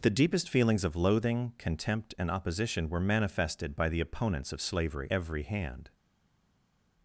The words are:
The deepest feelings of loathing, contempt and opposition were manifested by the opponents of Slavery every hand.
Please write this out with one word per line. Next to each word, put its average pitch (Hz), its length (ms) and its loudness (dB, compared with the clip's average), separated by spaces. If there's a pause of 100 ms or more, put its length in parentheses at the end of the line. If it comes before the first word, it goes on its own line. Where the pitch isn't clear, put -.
The - 80 4
deepest 160 400 2
feelings 113 340 4
of 80 120 0
loathing, 117 640 2
contempt 110 580 -4
and 87 140 -2
opposition 90 580 -2
were 87 100 0
manifested 92 760 0
by 82 120 2
the 80 120 0
opponents 82 520 -2
of 78 80 -8
Slavery 73 520 -2
every 82 320 -2
hand. 71 480 -6 (1160)